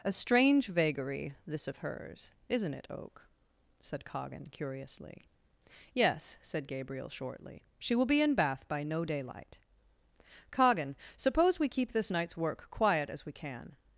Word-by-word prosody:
"A 195 - 0
strange 255 +6 +7
vagary, 140 -6 0
this 155 -2 -6
of - - -6
hers, - - -9 0.2
isn't 210 - 0
it, - - -12
Oak?" - - -13 0.5
said - - -8
Coggan, 65 -1 -9
curiously. 135 -2 -10 0.7
"Yes," - - +2
said 150 -3 -5
Gabriel, 135 -1 -7
shortly. - - -10
"She 240 - 0
will 255 +2 +4
be 290 +2 +5
in 300 -1 +5
Bath 135 - +1
by 150 -1 -3
no 160 +2 -2
daylight!" 145 -5 -7 0.9
"Coggan, 230 - +4 0.2
suppose 335 +7 +4
we 300 -3 +2
keep 250 -1 -2
this 220 -2 +1
night's 170 -1 -2
work 165 -2 -4
quiet 165 -10 +3
as - - -10
we 150 - -8
can?" 135 -7 -11
160 Hz, 150 wpm, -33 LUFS, -, 0.9 s, strange